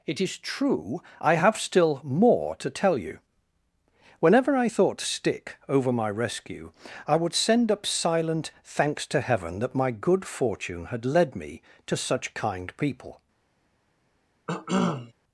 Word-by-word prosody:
It 165 - -4
is 185 -2 -2
true, 275 0 -3 0.2
I - - +5
have 220 - +4
still 160 -7 +3
more 175 - +3
to - - -5
tell - - +2
you. - - -8 1.0
Whenever 270 +2 +6
I 245 -2 +3
thought 220 - +1
stick - - -3
over 135 -2 +2
my 110 -3 -1
rescue, 110 +1 -6 0.3
I 150 - +4
would 170 0 -1
send 230 0 +4
up 200 -2 0
silent 165 -2 0
thanks 150 0 -1
to 150 - +1
Heaven 95 -8 -2
that 125 +2 -4
my 130 -1 +1
good 180 - 0
fortune 85 -2 -4
had 125 +6 -8
led 165 +1 +3
me 75 - -12 0.2
to - - -2
such - - -3
kind 90 -1 -5
people. 145 -4 -6
150 Hz, 140 wpm, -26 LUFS, 120-185 Hz, 1.0 s, Whenever